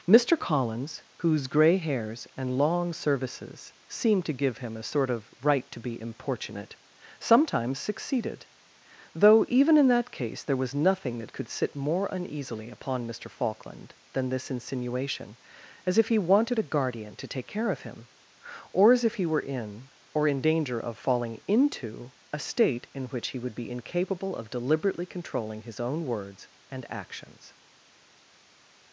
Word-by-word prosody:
Mister 235 - +8
Collins, 135 - -2
whose 155 -5 +2
grey 155 +6 +6
hairs 120 - -4
and 130 -1 -3
long 170 +5 +2
services 140 -6 -4
seemed 210 -6 +2
to 145 -4 -4
give 130 -5 +1
him 115 -3 -7
a 110 - -9
sort 135 -1 0
of 115 -3 -4
right 145 -3 +2
to - - -10
be 120 0 -6
importunate, 115 0 -6 0.4
sometimes 230 - +4
succeeded; 220 - -4 0.7
though 215 +2 +8
even 280 +5 +6
in 280 -3 +7
that 240 0 +3
case 120 -4 -6
there 140 -2 0
was 130 0 -2
nothing 145 -5 +1
that 110 - -10
could - - -6
sit - - -3
more 160 +8 0
uneasily 140 - -6
upon 125 -1 -4
Mister 115 0 -8
Falkland 110 0 -6 0.2
than 130 -1 -1
this 130 0 -3
insinuation 125 -2 -4 0.5
as 185 +4 +3
if 225 - +5
he 225 - +3
wanted 215 +5 +4
a 220 - -1
guardian 120 -8 -2
to - - -8
take 130 -2 -6
care 220 +1 -2
of 165 -9 -3
him, 115 - -13 0.6
or 205 +6 +8
as 250 -1 +5
if 230 0 +2
he 185 -6 0
were 155 -1 +1
in, 120 -2 -7 0.3
or 150 0 +3
in 140 -2 +1
danger 155 -6 +1
of 115 0 -6
falling 120 -1 -1
into, 165 - +1 0.2
a 150 - -3
state 140 - +1
in 135 -1 -5
which 125 -1 -4
he 130 - -6
would 125 0 -6
be 120 +1 -7
incapable 175 - -3
of 110 -1 -8
deliberately 155 +9 0
controlling 110 -12 -6
his 115 -3 -12
own 145 +7 -3
words 100 -5 -6 0.2
and - - -8
actions. - - -11
135 Hz, 165 wpm, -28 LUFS, 120-180 Hz, 0.7 s, Mister